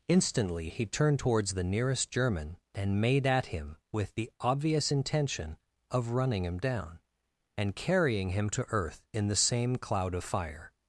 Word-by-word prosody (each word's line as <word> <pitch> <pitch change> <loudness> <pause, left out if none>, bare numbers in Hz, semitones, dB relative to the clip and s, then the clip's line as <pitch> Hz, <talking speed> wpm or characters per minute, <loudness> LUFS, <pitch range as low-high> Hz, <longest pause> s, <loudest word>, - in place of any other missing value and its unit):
Instantly 100 - +3
he 100 +6 -3
turned 145 +7 +3
towards 110 -7 +2
the 90 -1 -2
nearest 120 +8 +1
German 90 -10 -1 0.2
and 100 +1 -1
made 135 +4 +4
at 130 -1 +4
him 75 -3 -9 0.2
with 105 -3 -3
the 110 +2 -5
obvious 145 +4 +2
intention 140 - -1 0.3
of 125 -2 -1
running 125 -7 +1
him 90 +1 -4
down 90 -8 -4 0.6
and 100 -1 -2
carrying 140 - +2
him 105 +3 -1
to 125 +3 -2
earth 95 -9 -2
in 105 -2 -1
the 105 - 0
same 120 +5 +4
cloud 95 -6 -2
of 90 - -3
fire. - - -6
110 Hz, 165 wpm, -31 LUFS, 95-130 Hz, 0.6 s, made